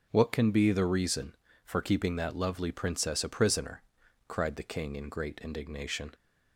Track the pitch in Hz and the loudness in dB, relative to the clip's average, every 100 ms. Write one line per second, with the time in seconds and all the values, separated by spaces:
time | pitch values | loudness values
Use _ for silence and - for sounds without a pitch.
0 | _ 110 113 - 113 104 104 98 92 92 | _ 4 4 4 4 6 6 4 2 2
1 | 90 78 71 _ _ _ - 90 - 98 | 0 -2 -6 _ _ _ -4 -4 2 2
2 | 90 85 82 80 92 90 87 - 90 82 | 2 0 -4 -2 -2 0 -4 -2 -4 -2
3 | 80 76 - - 107 - 69 - _ _ | -2 -2 -4 2 4 4 -4 -12 _ _
4 | _ _ _ - 80 76 - - 76 71 | _ _ _ -4 -2 -4 -8 -6 -6 -6
5 | 73 82 76 - 80 78 71 73 73 - | -8 -6 -6 -8 -8 -8 -8 -8 -6 -6
6 | - - _ _ _ | -8 -14 _ _ _